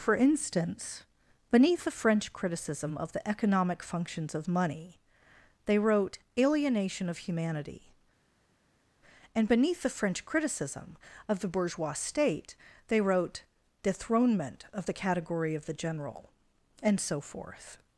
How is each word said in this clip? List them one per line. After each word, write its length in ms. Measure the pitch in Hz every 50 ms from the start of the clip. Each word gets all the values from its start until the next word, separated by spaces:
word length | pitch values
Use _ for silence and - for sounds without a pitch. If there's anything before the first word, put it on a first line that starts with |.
For 140 | - - 214
instance, 880 | 226 247 277 311 277 - - - 180 165 175 302 - - - - - - _ _ _ _ _ _ _ _ _
beneath 320 | - 233 262 339 349 - -
the 80 | 330
French 420 | - - - 220 214 208 - - -
criticism 640 | - - 180 170 - - - 147 - - 151 151
of 140 | 151 165 -
the 160 | - - - 208
economic 540 | 208 - - 208 196 190 185 180 175 - -
functions 500 | - - 170 175 - - 165 156 147 -
of 140 | 156 156
money, 500 | 185 175 180 185 160 139 160 160 180 - _ _ _ _ _ _ _ - - _ _ _ _ _
they 100 | - 208
wrote 400 | 208 208 220 214 208 196 - - - _ _ _ 240
"Alienation 680 | 254 277 302 302 285 277 240 208 190 190 - - 190
of 120 | 175 165 -
Humanity," 640 | - - 170 165 165 165 160 151 147 - - - - - _ _ _ _ _ _ _ _ _ _ _ _ _ _ _ _ _ _ _ _ _ _ _ - - - - _ _
and 120 | 226 220
beneath 360 | 202 240 233 262 339 349 - -
the 80 | 254
French 340 | - - - 196 175 - -
criticism 720 | - - 311 302 277 - - - 135 - - - - 165 - - - - - - -
of 120 | 214 180
the 80 | - 185
bourgeois 440 | 170 190 180 175 - - 160 147 147
State 600 | - - - - 294 294 254 160 - - - - _ - - - - _
they 140 | - 226 220
wrote 420 | 202 196 190 185 170 - - - - _ _ _ _ _ _ _ -
"dethronement 840 | 196 180 - - - 226 226 247 247 226 185 147 127 - - - - -
of 140 | 208 170
the 80 | - 180
Category 580 | - - 196 180 175 165 - 170 165 165 156 156
of 140 | 151 -
the 80 | - 156
General," 560 | - - 165 160 156 143 127 - - - - _ _ _ _ _ _ _ _ _ -
and 180 | - 214 202 185
so 220 | - - 170 143
forth. 560 | - - - - - - - - - - - - _ _ _